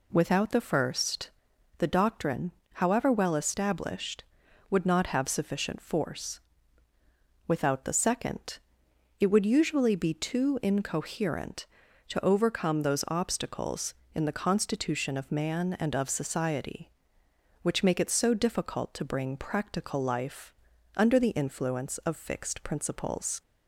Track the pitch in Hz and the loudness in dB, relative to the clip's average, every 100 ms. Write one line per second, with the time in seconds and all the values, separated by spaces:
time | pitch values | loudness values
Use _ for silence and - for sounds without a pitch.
0 | _ 170 175 190 214 247 - 147 127 - | _ 2 4 2 2 0 0 0 0 -2
1 | - - - _ _ _ _ _ 165 180 | -4 -6 -12 _ _ _ _ _ 0 2
2 | 214 - 156 123 175 _ _ - 180 214 | 2 0 -4 -2 -6 _ _ -2 2 4
3 | 277 214 185 151 - - 202 180 - - | 2 2 2 2 0 -2 -2 -2 -4 -6
4 | - - - _ _ - _ 196 185 180 | -8 -10 -16 _ _ -20 _ 2 4 2
5 | 180 139 135 - 151 143 - - - 170 | 2 0 0 -4 -4 -4 -4 -6 -2 -2
6 | - - - - _ _ _ _ _ _ | -2 -6 -10 -12 _ _ _ _ _ _
7 | _ _ _ _ - 165 143 135 - - | _ _ _ _ -2 2 2 0 0 2
8 | 226 240 - - - - _ _ _ _ | 2 2 -4 -6 -10 -14 _ _ _ _
9 | _ _ 202 214 202 269 320 294 240 190 | _ _ 4 6 6 4 4 2 2 2
10 | 165 156 - 247 277 277 196 202 202 160 | 0 -2 -4 0 0 2 2 0 0 -4
11 | - - 196 107 - - - - _ _ | -4 -4 -2 -2 -6 -10 -16 -20 _ _
12 | _ - - 202 226 - 160 156 143 143 | _ 0 4 4 2 2 0 2 2 0
13 | - 165 190 - - - - - - - | 0 -4 -2 -4 -4 -4 -4 -4 -6 -10
14 | _ - 151 - 175 202 - 208 - 151 | _ -2 -2 0 0 0 0 -4 -2 -2
15 | - 135 135 147 156 165 180 185 156 139 | -2 -4 -2 -2 0 -2 -2 -2 -2 0
16 | 135 - 147 170 160 143 - - - _ | -2 -4 -2 -2 0 -2 -6 -12 -16 _
17 | _ _ _ _ _ _ 175 - 185 180 | _ _ _ _ _ _ 0 4 4 4
18 | 175 - 233 226 233 - - - 123 - | 0 2 2 2 2 0 -4 -4 -6 -6
19 | 147 135 131 135 - 202 - 170 - 139 | -4 -2 -2 -6 -4 -4 -4 -8 -4 -2
20 | 131 123 135 - - _ _ _ _ - | 0 -2 -4 -10 -20 _ _ _ _ 2
21 | 220 247 240 147 135 - 127 127 139 - | 4 6 4 0 -2 -2 -2 -2 -4 -4
22 | - 156 - - - - - 147 - - | -4 -4 -6 -6 -6 -8 -6 -4 -4 -6
23 | - - - - _ _ | -6 -4 -6 -8 _ _